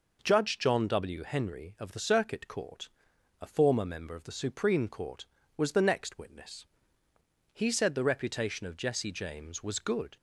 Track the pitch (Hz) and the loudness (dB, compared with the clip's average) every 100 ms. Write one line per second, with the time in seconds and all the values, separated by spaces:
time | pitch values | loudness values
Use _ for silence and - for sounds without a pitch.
0 | _ _ - 208 208 - 135 120 110 107 | _ _ 4 4 4 0 4 4 4 2
1 | 95 82 78 143 107 67 80 - 98 110 | 0 -6 -4 -2 -2 -6 -12 -10 -10 -6
2 | - 220 220 - - - - - - _ | 2 2 2 -8 -8 -10 -10 -12 -16 _
3 | _ _ _ _ - - 147 123 92 82 | _ _ _ _ -6 4 6 6 0 -6
4 | 80 82 - - 131 - 208 175 110 - | -10 -10 -10 -6 -6 0 2 2 0 -4
5 | 78 64 - _ _ - 151 196 196 - | -8 -8 -18 _ _ -2 2 4 4 2
6 | - - - - - - - _ _ _ | -4 -12 -16 -16 -16 -16 -18 _ _ _
7 | _ _ _ _ _ - 226 233 202 131 | _ _ _ _ _ -2 0 2 2 4
8 | 131 131 120 - 113 - 95 82 - - | 2 2 -2 -2 -2 -2 -8 -4 -4 -2
9 | 107 90 90 76 78 85 101 104 - 233 | -6 -6 -8 -8 -10 -8 -6 -4 -2 -2
10 | 69 - | -4 -12